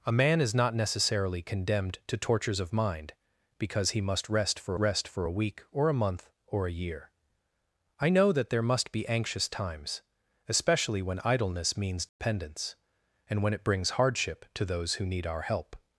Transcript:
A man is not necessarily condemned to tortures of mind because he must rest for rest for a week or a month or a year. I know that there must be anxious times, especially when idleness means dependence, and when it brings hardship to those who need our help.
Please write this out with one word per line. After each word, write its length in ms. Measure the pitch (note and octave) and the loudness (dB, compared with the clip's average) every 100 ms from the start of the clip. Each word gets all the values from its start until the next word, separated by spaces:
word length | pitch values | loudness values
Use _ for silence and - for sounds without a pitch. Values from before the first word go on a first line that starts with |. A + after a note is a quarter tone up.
A 80 | - | 2
man 300 | A#2 C#3+ E3 | 4 4 4
is 140 | B2 | 4
not 180 | B2 A#2+ | 2 2
necessarily 680 | A2+ G#2+ - - G#2+ F#2+ F2+ | 2 -2 0 0 2 0 -2
condemned 560 | - G2+ F2+ G#2 F#2+ - - | -4 -4 0 0 0 -6 -6
to 100 | A2 | -4
tortures 420 | - A2+ - G2 | 2 2 2 -2
of 140 | F2 | 0
mind 400 | A2 A2 D#2+ D2+ - _ _ _ _ | 0 0 -2 -10 -18 _ _ _ _
because 320 | G#2 G#2+ F#2+ | -2 0 0
he 100 | A2 | 0
must 300 | G2 G2 - | 0 -2 0
rest 280 | G#2+ G2+ - | 0 2 -2
for 160 | - F2+ | -2 2
rest 280 | G#2 F#2+ - | 2 0 -4
for 160 | - | -4
a 80 | E2 | -2
week 300 | F#2 G#2+ - - | 0 -2 -4 -8
or 180 | C#3+ D#3 | 0 2
a 100 | C3+ | 2
month 320 | G2+ F2+ - _ _ | 0 -2 -10 _ _
or 180 | G2+ F2+ | -2 -2
a 60 | |
year. 400 | E2+ F2 D#2 - _ _ _ _ _ _ _ _ _ | -2 -4 -6 -12 _ _ _ _ _ _ _ _ _
I 100 | D3 | 2
know 220 | F#3 G3+ | 6 6
that 180 | D3 A#2 | 4 2
there 140 | A#2 | 2
must 280 | A#2 B2+ - | 2 2 0
be 160 | A2 G2+ | -4 0
anxious 400 | A#2 A2 G2 - | 0 -2 -4 -4
times, 540 | - F#2+ D#2 D2 - _ _ _ _ - | -4 -4 -6 -10 -12 _ _ _ _ -4
especially 560 | A2+ - E3 - G2+ | 0 2 2 2 -2
when 160 | F#2 F#2 | -2 -2
idleness 540 | A2+ B2+ G2 F2 E2 - | 0 2 0 0 -4 -2
means 260 | F#2+ F2+ | -4 -4
dependence, 720 | - _ A#2+ G#2+ D#2 - - - _ _ _ _ _ | -8 _ -2 -2 -6 -8 -10 -12 _ _ _ _ _
and 140 | G#2 | 0
when 100 | G#2 | 2
it 100 | G#2 | 0
brings 280 | - F#2+ F2+ | 0 0 0
hardship 520 | - C3 A#2+ - D#2+ - - | 2 2 2 -6 -8 -14 -6
to 100 | F#2+ | -2
those 280 | F2 E2+ - | -2 -2 -4
who 100 | F#2+ | -2
need 220 | F#2 E2+ | -2 -4
our 140 | D#2+ | -6
help. 340 | - G2+ - - _ | -2 -4 -4 -20 _